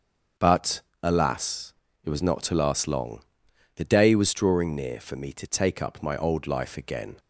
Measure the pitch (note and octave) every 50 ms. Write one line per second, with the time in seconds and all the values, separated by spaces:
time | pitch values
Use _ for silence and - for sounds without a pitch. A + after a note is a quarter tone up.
0 | _ _ _ _ _ _ _ _ F2+ F2 F2+ F2+ - - - - _ _ _ _
1 | - E2+ F2 E2+ D#2 C2+ B1 - - - - - - - _ _ _ _ _ _
2 | _ D#2 D2+ C#2+ E2+ F2+ D2 - - - F2 E2 D2 C#2+ C#2 - - D2+ C#2+ C2
3 | A#1 A#1+ G#1+ - _ _ _ _ _ _ _ _ _ _ _ - D#2+ - A2+ G#2
4 | G#2+ A2 A2 G#2 G2+ - - - G#2+ F#2+ F2+ F2 F2 E2 D2+ C#2+ C2+ B1+ B1 -
5 | - - C#2+ C2+ C#2 C#2 - - - - - - F#2+ F#2 - - D2 - - -
6 | - D2+ D2 - - E2 E2 D#2 - D2 C#2 C2 B1+ - - - C2+ - D2 A1+
7 | G#1 G1+ G1+ - _